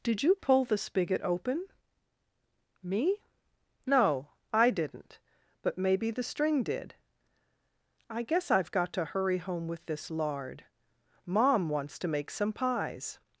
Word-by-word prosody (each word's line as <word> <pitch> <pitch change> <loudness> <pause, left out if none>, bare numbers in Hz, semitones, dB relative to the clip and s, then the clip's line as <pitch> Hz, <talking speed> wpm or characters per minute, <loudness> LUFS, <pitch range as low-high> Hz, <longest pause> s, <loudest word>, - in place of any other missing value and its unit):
"Did 230 -2 0
you 350 +6 +7
pull 265 -9 +4
the 215 -4 +1
spigot 190 -3 0
open?" 250 - -1 1.1
"Me? 235 - 0 0.6
No, 195 - +4 0.2
I 230 +3 +6
didn't, 165 -9 -6 0.4
but - - -1
maybe 190 +4 +2
the 245 +2 -3
string 300 0 +1
did. - - -5 1.1
I 230 +1 -3
guess 350 +9 0
I've 190 -4 +3
got 180 -1 0
to 170 -4 -3
hurry 190 -1 +1
home 175 -2 -5
with 170 0 -7
this 155 -2 -5
lard. 150 -4 -4 0.6
Mom 210 - +4
wants 145 -1 -3
to 180 - -2
make 145 -3 -2
some 205 +1 -1
pies." 255 +2 -2
195 Hz, 140 wpm, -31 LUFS, 170-250 Hz, 1.1 s, you